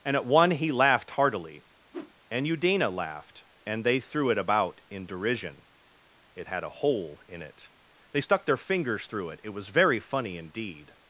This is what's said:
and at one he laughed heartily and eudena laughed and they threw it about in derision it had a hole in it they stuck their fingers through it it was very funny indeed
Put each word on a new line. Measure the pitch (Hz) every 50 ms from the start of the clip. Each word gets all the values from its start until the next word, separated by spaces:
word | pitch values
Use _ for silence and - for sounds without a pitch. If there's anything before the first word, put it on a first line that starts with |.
| _
and | 139 139
at | 135 -
one | 123 135 160 170 180
he | 175 135 151 160
laughed | 135 120 131 139 131 117 - -
heartily | - - 139 139 110 92 82 80 76 73 - _ _ _ _ _ - - - - _ _ _ _
and | 113 127 139
eudena | 156 165 147 151 180 196 196 147 104
laughed | 90 90 85 78 76 76 - - - - - _ _ _ _
and | 107 110 113 107
they | 123 127 131
threw | 127 - - 151 143 123
it | 113 101
about | 95 87 104 107 98 87 - - - _
in | 101 95 95
derision | 87 101 90 98 117 123 107 95 80 69 65 - _ _ _ _ _ _ _ _ _ _ - _ _ _
it | 90 87
had | - 92 90 82
a | 78
hole | - - - 147 131 107 87 76 73 - - -
in | 90 85
it | 80 71 - - - - _ _ _ _ _ _ - _
they | - 147
stuck | 139 - 202 185 -
their | - 135
fingers | 120 - - 190 180 156 123 110 98 -
through | - - 104 90 82
it | 78 -
it | - 107
was | 98 101 95 98
very | 98 156 190 170 127 104
funny | - - - 135 120 101 90
indeed | 85 82 80 - 113 113 98 82 76 73 71 - - _